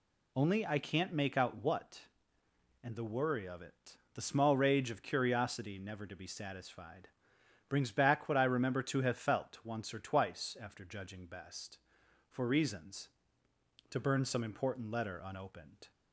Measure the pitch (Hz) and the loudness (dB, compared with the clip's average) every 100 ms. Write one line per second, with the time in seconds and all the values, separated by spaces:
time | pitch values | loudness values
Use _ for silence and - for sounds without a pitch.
0 | _ _ _ 131 151 214 180 147 - 151 | _ _ _ 2 2 2 0 -2 0 -2
1 | 190 156 139 135 123 107 120 139 - - | 0 0 0 2 0 0 -2 -2 -4 -20
2 | - _ _ _ _ _ _ _ 120 110 | -20 _ _ _ _ _ _ _ -10 -6
3 | 113 117 156 131 92 87 85 _ - - | -4 -2 -2 -2 -6 -10 -14 _ -20 -20
4 | _ - - 143 143 135 139 139 123 110 | _ -10 -2 4 6 6 6 4 2 -8
5 | - 139 127 120 123 - 104 98 98 107 | -2 2 4 4 2 -2 -8 -8 -8 -8
6 | 101 90 92 - 98 92 - - 85 87 | -10 -10 -12 -8 -8 -8 -12 -14 -16 -16
7 | 92 _ _ _ _ _ _ 143 123 120 | -20 _ _ _ _ _ _ 0 2 6
8 | 139 147 - 135 131 123 127 131 127 135 | 6 6 4 4 6 4 4 2 0 0
9 | 127 120 - 113 - - 113 110 104 110 | 2 0 2 2 0 -14 -8 -8 -8 -10
10 | - 147 104 - - - 107 - 90 101 | 2 2 2 -2 -10 -10 -12 -12 -12 -10
11 | 92 95 87 90 78 - - - _ _ | -10 -12 -12 -12 -12 -14 -14 -18 _ _
12 | _ _ _ - 123 143 151 92 82 - | _ _ _ -4 2 2 2 -4 -12 -16
13 | - _ _ _ _ _ _ _ _ 131 | -16 _ _ _ _ _ _ _ _ -2
14 | 139 135 131 123 110 101 131 127 110 117 | 2 2 2 -2 -4 -2 -2 -2 -4 -2
15 | 107 87 95 95 95 87 73 104 - _ | -4 -6 -8 -10 -10 -14 -18 -20 -20 _
16 | _ | _